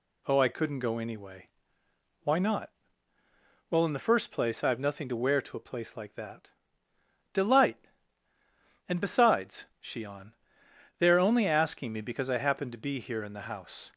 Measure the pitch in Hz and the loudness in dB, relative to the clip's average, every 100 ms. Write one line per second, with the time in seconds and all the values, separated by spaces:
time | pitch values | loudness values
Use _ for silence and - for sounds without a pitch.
0 | _ _ - 139 131 - 151 139 120 117 | _ _ 0 2 2 0 -4 -2 -2 -2
1 | 113 110 98 95 - _ _ _ _ _ | -6 -8 -12 -16 -20 _ _ _ _ _
2 | _ _ - 165 196 185 - _ _ _ | _ _ -2 0 0 -2 -6 _ _ _
3 | _ _ _ _ _ _ _ 165 165 143 | _ _ _ _ _ _ _ 2 2 0
4 | - 233 - - 117 113 143 120 143 147 | 2 2 2 0 0 0 0 0 -2 -2
5 | 131 117 127 143 - 117 - 123 113 - | -6 0 2 2 0 -12 -8 -8 -8 -10
6 | 107 - 104 120 - _ _ _ _ _ | -10 -10 -12 -14 -20 _ _ _ _ _
7 | _ _ _ - 202 262 202 113 _ _ | _ _ _ -2 4 4 4 0 _ _
8 | _ _ _ _ _ _ _ _ - 175 | _ _ _ _ _ _ _ _ -4 -2
9 | 180 - 233 117 98 - - _ - 120 | 0 4 6 4 -2 -12 -14 _ -10 -8
10 | 104 98 101 _ _ _ _ - - _ | -8 -12 -16 _ _ _ _ -20 -20 _
11 | 175 175 190 240 196 156 160 - 123 110 | 4 6 6 4 4 2 2 -2 -6 -6
12 | 107 120 131 123 139 139 131 117 139 135 | -6 -4 -2 0 0 -2 -4 -6 -6 -8
13 | 110 113 104 104 104 104 90 - - | -6 -6 -6 -10 -10 -10 -10 -14 -14